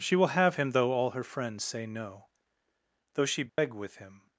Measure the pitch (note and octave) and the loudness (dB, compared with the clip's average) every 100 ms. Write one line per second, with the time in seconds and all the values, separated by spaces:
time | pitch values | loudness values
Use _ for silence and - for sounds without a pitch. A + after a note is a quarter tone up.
0 | - F#3 F3+ F3 F3+ F3 C#3 B2+ B2 B2+ | 2 4 4 4 4 4 2 4 4 2
1 | B2 B2 B2 - A#2+ G#2+ - A#2 A2+ A2 | 0 -2 -8 -6 -6 -6 -8 -8 -8 -8
2 | G#2+ G2 _ _ _ _ _ _ _ _ | -10 -12 _ _ _ _ _ _ _ _
3 | _ - C#3 - A#2+ - D3 G#2+ G2+ - | _ 0 0 0 -4 -2 -2 -4 -12 -12
4 | F#2+ G2 _ | -20 -20 _